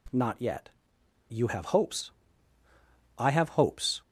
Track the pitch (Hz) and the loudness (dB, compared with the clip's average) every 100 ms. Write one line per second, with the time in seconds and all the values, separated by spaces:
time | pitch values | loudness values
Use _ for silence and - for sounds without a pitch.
0 | - 127 117 - 120 - - _ _ _ | -2 0 0 -2 -4 -6 -12 _ _ _
1 | _ _ _ 110 117 104 80 196 - - | _ _ _ -2 -2 -2 2 2 2 -6
2 | - _ _ _ _ _ _ _ _ _ | -12 _ _ _ _ _ _ _ _ _
3 | _ - 127 151 160 - 110 - - - | _ 0 2 2 2 2 2 2 -6 -6
4 | _ | _